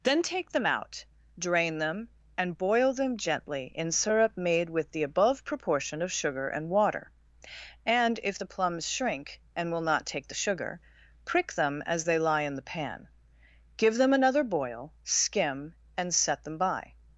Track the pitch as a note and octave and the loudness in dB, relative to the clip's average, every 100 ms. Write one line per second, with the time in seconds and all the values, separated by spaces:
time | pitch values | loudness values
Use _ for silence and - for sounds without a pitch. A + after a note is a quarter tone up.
0 | B3+ D4+ F4 F4+ F4 D4 F#3 A#2 - - | 4 2 2 -4 -2 0 2 0 -2 -14
1 | - _ - - F3 F3 E3+ D#3 D#3 F#3 | -18 _ -20 -8 0 2 2 0 -2 -2
2 | A#3 - _ - F3+ E3 F#3 A3+ C4 B3+ | -8 -18 _ -2 -2 0 2 4 4 2
3 | C4+ A#3 E3+ D3 - C#3+ B2+ - E3 - | -2 -2 -2 -2 -2 -6 -6 -6 -2 0
4 | G#3+ A3 A3 F#3+ F3 E3+ E3+ E3 D3+ D#3+ | 2 4 4 2 2 2 2 -2 -2 -2
5 | C#3+ E3 A3 C4+ - D4 - D3 - D3+ | 0 4 4 4 -4 -4 0 0 0 -4
6 | F3+ - D3+ C3 C3+ D3+ D#3+ G3 G3+ - | -4 -2 -2 -2 -4 -4 0 2 2 0
7 | - _ _ _ - - - - - A#3+ | -10 _ _ _ -18 -18 -18 -8 0 2
8 | A#3 A3+ G3 G3 G3 - F3+ E3+ - - | 2 2 -4 -4 -10 -2 -2 0 -6 -4
9 | B3+ C#3+ C#3+ - - - E3+ E3 D#3+ D3+ | -2 -4 -10 -18 -10 -6 -2 -2 2 0
10 | - C#3+ - - - F3 A2+ F3 - - | 0 -8 -8 -4 -2 -2 -4 -8 -18 -20
11 | - - - F4+ F4 - D3 C#3+ - E3+ | -20 -20 -2 -2 0 0 0 0 -2 -2
12 | D#3+ E3 D#3+ D3+ D3 C3+ - E3+ C3+ D#2+ | 0 2 2 2 0 -6 -8 -8 -8 -10
13 | - _ _ _ - - _ - A3 A3+ | -16 _ _ _ -20 -20 _ 2 2 4
14 | C4 C4+ C4 C4+ B3+ E3+ B2+ A#2 C#3+ - | 4 6 4 2 0 -2 -2 -6 -12 -14
15 | - - - G#3 D#3 C3+ D3 - - - | -4 -2 0 0 0 -2 -8 -14 -10 -6
16 | F3+ - - C#3+ D3+ D#3 F#3 C#3 - - | -2 0 0 -2 -6 -2 -2 -2 -8 -20
17 | - | -20